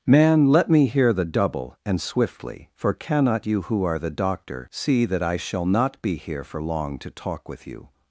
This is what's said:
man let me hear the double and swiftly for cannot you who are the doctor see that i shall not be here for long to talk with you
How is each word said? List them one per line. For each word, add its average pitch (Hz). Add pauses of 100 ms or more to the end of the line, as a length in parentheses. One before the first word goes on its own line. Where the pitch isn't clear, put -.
man 156
let 147
me 151
hear 120
the 90
double 82 (100)
and 92
swiftly -
for -
cannot 127
you 107
who 101
are 82
the 80
doctor 78
see 123
that 90
i 87
shall 87
not 110
be 92
here 76
for -
long 78
to 76
talk -
with 67
you 57 (200)